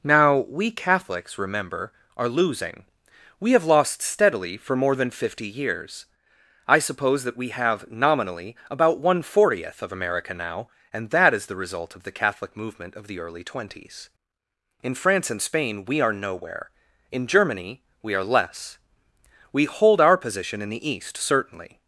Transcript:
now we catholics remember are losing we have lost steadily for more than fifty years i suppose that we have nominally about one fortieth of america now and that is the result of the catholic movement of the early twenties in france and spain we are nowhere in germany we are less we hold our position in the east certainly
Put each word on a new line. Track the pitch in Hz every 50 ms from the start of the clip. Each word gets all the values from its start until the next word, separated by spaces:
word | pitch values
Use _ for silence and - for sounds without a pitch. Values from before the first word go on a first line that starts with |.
| -
now | 143 147 151 147 147 143 139 - -
we | 131 147 202 123
catholics | - - - 180 185 185 - - 92 87 - - -
remember | - 98 95 101 104 95 87 85 85 92 92 _ _ _ _ _
are | - 117 120
losing | 120 160 175 170 123 - - 82 - - - _ _ _ _ _ _ _ - - _ _
we | 190 233
have | 262 226 160
lost | 160 156 151 139 - - -
steadily | - - - - 208 202 147 101 92 87 92
for | 104 - - 135
more | 127 135 139 135
than | 127 131 123
fifty | - - 123 110 - - 113
years | 101 101 135 143 120 87 85 80 - - - - _ _ _ _ _ _ _ _ _ _ _ _
i | - 135 156
suppose | 143 - 139 - 143 131 135 143 127
that | 123 117
we | 123 127 120
have | - - 123 117 110 101 - -
nominally | 113 110 135 147 156 135 107 92 87 85 87 104 120 - - -
about | - 135 160 160 165 -
one | 143 180 180 - -
fortieth | - - 202 208 175 117 87 82 82 - - 107
of | 90
america | 95 92 92 87 87 87 - - 92
now | 87 85 85 85 95 120 _ _ _ _ _ -
and | 110 113 107
that | - 165 185 160 120
is | 104 -
the | - 101
result | 92 92 87 92 85 85 - -
of | 90
the | - 98 -
catholic | - 104 104 101 - 104 - _
movement | 107 110 110 - - 87 95 -
of | 104 104
the | 101 101 87
early | 85 85 85 85 90
twenties | - - 131 110 95 - - - - - - - _ _ _ _ _ _ _ _ _ _ _ _ _ _ _
in | - 127 127
france | - - 185 196 190 180 -
and | 113 101
spain | - - - 160 147 117 107 101 95
we | 107 139 156
are | 131 113 104
nowhere | 98 101 98 92 90 90 82 - - - - _ _ _ _ _ _ _ _
in | - 127 127
germany | 110 - 202 202 156 110 92 87 95 127 _ _ _ _ _
we | - 110 101
are | 95 95
less | 101 127 120 90 - - - - - - _ _ _ _ _ _ _ _ _ _ _ _ _ _ _
we | - 139 147
hold | 196 - - 214 220 214 175
our | 151 160 185
position | 180 - 120 98 95 90 - - 104
in | 104 104
the | 110 117 - 151
east | 120 87 - - -
certainly | - - - 143 135 - _ - 85 85 - _ _ _